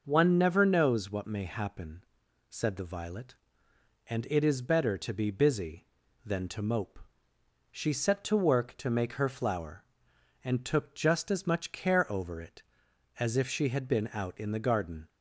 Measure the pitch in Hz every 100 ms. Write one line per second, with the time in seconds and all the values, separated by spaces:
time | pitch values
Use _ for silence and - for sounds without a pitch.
0 | 143 151 175 175 180 180 196 180 147 117
1 | 95 104 101 107 90 - 101 - 82 82
2 | _ _ _ _ _ - 113 95 90 90
3 | 85 92 127 _ _ _ _ _ _ _
4 | - 113 117 151 151 135 127 165 131 95
5 | - 90 107 98 147 117 82 82 _ _
6 | _ _ 110 95 92 - 104 117 95 -
7 | - _ _ _ _ _ _ - 156 135
8 | - 202 - 208 175 127 120 - 123 117
9 | 120 - 139 127 113 87 80 85 _ _
10 | _ _ _ _ 131 123 127 151 - -
11 | 156 170 - 196 - 170 - - 185 185
12 | 175 101 87 85 82 - _ _ _ _
13 | _ - 120 120 127 - 143 135 131 117
14 | 110 110 92 - 107 110 123 110 82 80
15 | 80 _